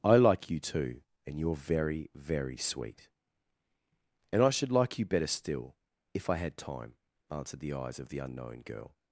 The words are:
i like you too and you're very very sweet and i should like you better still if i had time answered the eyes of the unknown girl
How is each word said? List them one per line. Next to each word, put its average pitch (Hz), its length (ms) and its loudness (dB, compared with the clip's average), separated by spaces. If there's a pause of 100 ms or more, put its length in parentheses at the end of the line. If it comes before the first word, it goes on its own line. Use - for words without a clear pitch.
i 110 140 10
like 113 320 6
you 80 100 0
too 64 420 -4 (240)
and 73 140 -6
you're 82 160 0
very 78 600 -2
very 69 420 -4
sweet - 540 -8 (1200)
and 107 100 6
i 131 80 8
should 131 220 -2
like 127 260 4
you 113 60 0
better 90 220 2
still 67 500 -6 (380)
if - 160 -4
i 87 60 2
had 82 200 -6
time 60 420 -12 (320)
answered 73 300 -10
the 73 120 -6
eyes 64 260 -8
of 67 120 -12
the 71 80 -8
unknown 62 420 -10
girl 57 380 -14 (140)